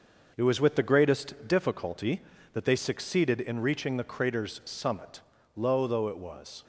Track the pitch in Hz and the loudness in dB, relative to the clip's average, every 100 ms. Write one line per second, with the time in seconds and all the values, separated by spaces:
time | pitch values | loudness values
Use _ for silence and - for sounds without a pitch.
0 | _ - _ - 123 120 147 143 123 139 | _ -20 _ 0 2 4 4 2 6 6
1 | 143 135 - - 110 180 131 - 87 85 | 6 4 -2 -14 0 2 2 -4 -6 -4
2 | 107 151 - - - 113 117 127 - - | -2 -4 -8 -20 -8 -4 0 0 0 -6
3 | - 185 147 117 123 120 127 147 147 127 | -2 0 2 0 -2 -2 -2 -2 -2 -4
4 | 117 - 127 117 101 - - - - 101 | -6 -2 -2 0 -6 -10 -14 -4 -4 -4
5 | - - _ _ _ - 120 131 131 117 | -8 -20 _ _ _ -4 0 2 2 0
6 | 107 90 90 73 - - | -2 -4 -12 -14 -16 -18